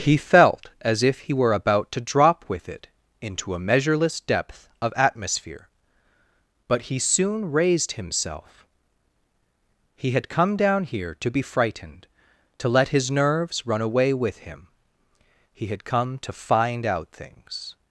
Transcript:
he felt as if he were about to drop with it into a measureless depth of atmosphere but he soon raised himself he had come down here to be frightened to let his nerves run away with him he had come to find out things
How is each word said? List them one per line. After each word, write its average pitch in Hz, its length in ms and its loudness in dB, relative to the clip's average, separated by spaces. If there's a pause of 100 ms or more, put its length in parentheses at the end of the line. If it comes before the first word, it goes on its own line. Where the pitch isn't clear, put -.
he 143 140 4
felt - 520 6 (120)
as 113 220 0
if 131 160 2
he - 140 -6
were 123 200 2
about 104 380 0
to 127 100 -6
drop 143 460 2
with 90 200 -6
it - 200 -14 (340)
into 98 320 -8
a 87 60 -4
measureless 143 600 0
depth - 480 -4 (140)
of 117 160 -2
atmosphere 98 720 -4 (960)
but 120 160 0
he 131 140 -6
soon 196 540 -2
raised 170 400 2
himself - 760 -8 (1300)
he 131 160 -4
had 127 160 -2
come 196 300 0
down 196 280 2
here 90 340 -8
to 123 100 -2
be 131 140 -2
frightened 92 640 -4 (500)
to - 100 -4
let 131 200 4
his 131 240 0
nerves 147 560 -2
run 110 140 0
away 123 300 2
with 123 280 -2
him 85 300 -18 (840)
he 110 140 -8
had 101 180 -6
come 127 380 -2
to - 100 -10
find 120 500 0
out 90 260 -2
things - 680 -16 (140)